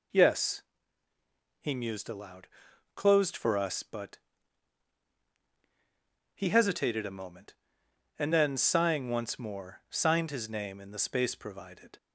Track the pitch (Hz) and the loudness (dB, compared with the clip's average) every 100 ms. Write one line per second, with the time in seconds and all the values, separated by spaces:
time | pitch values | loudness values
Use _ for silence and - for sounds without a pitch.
0 | _ 190 156 107 - - _ _ _ _ | _ 6 6 6 -6 -8 _ _ _ _
1 | _ _ _ _ _ _ 151 131 117 107 | _ _ _ _ _ _ -4 -2 -2 -4
2 | - 104 98 92 - - - _ _ - | -6 -8 -10 -14 -20 -20 -20 _ _ 0
3 | 101 101 92 - 117 101 98 - - 107 | 6 6 4 0 0 2 0 -4 -8 -10
4 | 98 - _ _ _ _ _ _ _ _ | -10 -14 _ _ _ _ _ _ _ _
5 | _ _ _ _ _ _ _ _ _ _ | _ _ _ _ _ _ _ _ _ _
6 | _ _ _ _ 190 220 202 - 131 110 | _ _ _ _ 2 4 2 0 -2 -2
7 | 101 95 92 90 101 _ _ _ _ _ | -4 -8 -10 -14 -20 _ _ _ _ _
8 | _ - 147 165 147 135 - 170 170 156 | _ -4 0 2 2 2 2 2 2 0
9 | 127 120 117 - 113 98 92 - _ - | 0 -2 -2 -6 -6 -6 -10 -16 _ 0
10 | 160 165 165 139 110 110 101 98 98 104 | 2 2 0 -6 -4 -4 -6 -8 -10 -6
11 | - 127 123 - 107 98 92 90 - - | -2 0 0 -2 -10 -10 -14 -18 -20 -20
12 | _ | _